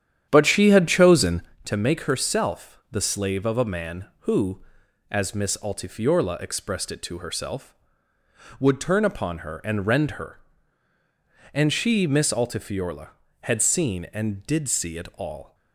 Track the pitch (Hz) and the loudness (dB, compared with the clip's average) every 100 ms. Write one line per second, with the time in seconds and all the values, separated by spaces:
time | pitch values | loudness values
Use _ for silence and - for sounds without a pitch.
0 | _ _ _ 147 151 - 208 202 170 - | _ _ _ 6 6 4 8 8 6 6
1 | 180 175 87 85 - - - 104 113 160 | 8 8 4 -2 -6 -18 -6 -2 0 0
2 | - 131 - 214 156 82 - - _ 104 | -2 -2 0 0 -2 -4 -14 -20 _ -4
3 | - 101 98 98 113 113 113 87 82 87 | -4 -2 -2 -2 -2 -2 -2 -4 -8 -10
4 | 98 _ - 214 95 92 - - _ _ | -14 _ -2 0 0 -4 -14 -20 _ _
5 | _ 104 95 104 101 - 107 98 90 - | _ -4 -4 -4 -4 -4 -6 -8 -10 -4
6 | 117 175 98 82 92 - - 92 - - | 0 2 0 -6 -8 -8 -6 -8 -6 -8
7 | - 87 82 - 69 131 - _ _ _ | -10 -10 -8 -8 -8 -10 -12 _ _ _
8 | _ _ _ _ - - 135 135 - 190 | _ _ _ _ -20 0 2 2 0 0
9 | 214 - 92 82 78 80 107 107 98 131 | 0 -2 -6 -6 -10 -8 -4 -2 2 2
10 | 147 - - - _ _ _ _ _ _ | 0 -4 -12 -16 _ _ _ _ _ _
11 | _ _ _ _ - 139 151 - 233 220 | _ _ _ _ -8 0 0 2 0 2
12 | 170 143 151 107 120 107 - 98 90 73 | 2 2 2 0 -2 -4 -6 -6 -4 -8
13 | 78 _ _ _ - 113 - - 151 90 | -14 _ _ _ -6 0 0 0 -2 -4
14 | 85 104 110 101 - 156 143 - 85 80 | -8 -4 -4 -4 -4 -4 -2 -4 -4 -8
15 | 87 - 87 71 71 _ _ | -12 -10 -10 -10 -16 _ _